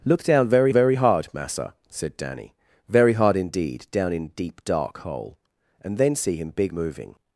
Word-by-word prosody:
"Look 170 +2 +2
down 140 -7 +4
very 130 +3 +5
very 130 0 +5
hard, 130 -2 +3
Massa," - - -7 0.2
said - - -7
Danny, 65 -2 -10 0.3
"very 120 -1 +6
hard 105 -3 +4
indeed, 85 -8 -4
down 95 -4 -1
in 80 -2 -5
deep 85 +2 -10
dark - - -3
hole, - - -11 0.4
and 100 +2 -7
then 145 +2 +3
see 140 -11 -1
him 80 -1 -8
big 95 +1 -3
moving!" 80 -4 -8
100 Hz, 180 wpm, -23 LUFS, 85-125 Hz, 0.4 s, very